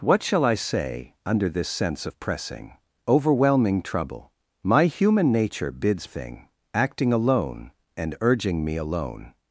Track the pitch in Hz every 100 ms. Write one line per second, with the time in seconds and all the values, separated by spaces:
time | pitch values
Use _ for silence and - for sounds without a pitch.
0 | 101 208 - 190 131 110 - 101 67 60
1 | 62 _ - 107 95 85 82 - 92 76
2 | 85 _ - 90 - 58 53 - _ _
3 | - 139 147 131 139 135 110 95 - 90
4 | 71 60 - _ _ _ 92 120 170 -
5 | 202 214 160 113 110 - 71 64 104 98
6 | - - 62 58 - _ _ 104 135 -
7 | 127 117 120 127 73 58 60 _ _ -
8 | 80 73 117 123 101 82 78 80 78 85
9 | 67 53 58 _ _